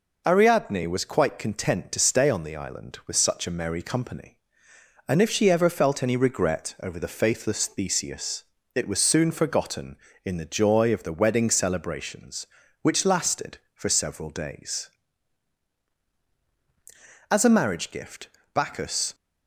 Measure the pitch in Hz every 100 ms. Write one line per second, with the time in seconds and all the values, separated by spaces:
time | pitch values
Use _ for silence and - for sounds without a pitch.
0 | _ _ 160 190 226 226 - 95 85 92
1 | - - 135 - 113 - - 101 - -
2 | - - 143 101 78 76 69 - 57 -
3 | - - - - - 85 82 85 - 123
4 | 120 71 - _ _ _ _ - _ _
5 | - 143 220 - 202 170 170 - 139 139
6 | 127 127 127 - 85 80 - - 98 85
7 | 82 - 110 113 - 104 - - 92 -
8 | 71 67 - - _ _ _ 123 - -
9 | - 156 165 160 156 104 - - 67 71
10 | - _ 98 87 78 - 104 110 117 104
11 | 87 80 107 113 113 - 92 90 85 71
12 | - - 62 - - _ _ _ 156 160
13 | 190 180 - - - - _ _ - -
14 | 78 - 78 71 73 - - - - _
15 | _ _ _ _ _ _ _ _ _ _
16 | _ _ _ _ _ _ _ _ - -
17 | - - _ 202 240 220 123 85 - -
18 | - - - _ _ 139 147 - 78 -
19 | - - _ _